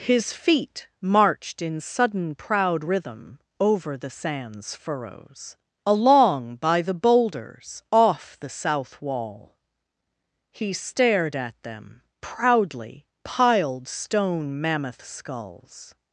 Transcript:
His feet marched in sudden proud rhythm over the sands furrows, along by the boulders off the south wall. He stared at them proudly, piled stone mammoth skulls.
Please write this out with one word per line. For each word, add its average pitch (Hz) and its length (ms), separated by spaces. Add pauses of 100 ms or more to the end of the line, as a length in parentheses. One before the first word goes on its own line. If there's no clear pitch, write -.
His 240 300
feet - 540 (140)
marched 196 600
in 160 200
sudden 202 520
proud 175 520
rhythm 143 560 (200)
over 190 380
the 131 140
sands 123 680
furrows, - 800 (300)
along 208 720
by 165 260
the 175 100
boulders 208 1000
off 220 480
the 135 100
south 151 500
wall. 117 560 (960)
He 202 240
stared 180 600
at 123 260
them 110 400 (180)
proudly, 170 840 (160)
piled 165 640
stone 170 760
mammoth 151 460
skulls. - 880 (200)